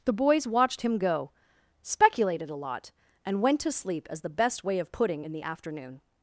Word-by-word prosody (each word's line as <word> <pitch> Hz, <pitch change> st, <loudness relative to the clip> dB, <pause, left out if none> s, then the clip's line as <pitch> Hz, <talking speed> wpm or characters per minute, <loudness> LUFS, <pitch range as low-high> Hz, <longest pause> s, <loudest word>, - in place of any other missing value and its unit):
The 255 Hz, -, +3 dB
boys 285 Hz, +4 st, +3 dB
watched 255 Hz, +3 st, +3 dB
him 235 Hz, -1 st, +1 dB
go, 185 Hz, -5 st, -1 dB, 0.5 s
speculated 190 Hz, -, +3 dB
a 150 Hz, -, -8 dB
lot, 140 Hz, -3 st, -8 dB, 0.3 s
and 195 Hz, +1 st, -2 dB
went 275 Hz, +5 st, +4 dB
to 320 Hz, -, -1 dB
sleep 185 Hz, -, -5 dB
as 155 Hz, 0 st, -9 dB
the 175 Hz, -, -7 dB
best 230 Hz, +10 st, 0 dB
way 195 Hz, 0 st, -1 dB
of 175 Hz, -, -6 dB
putting 170 Hz, -11 st, -1 dB
in 155 Hz, +1 st, -10 dB
the 155 Hz, -1 st, -8 dB
afternoon. 155 Hz, -5 st, -9 dB
190 Hz, 200 wpm, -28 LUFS, 155-245 Hz, 0.5 s, went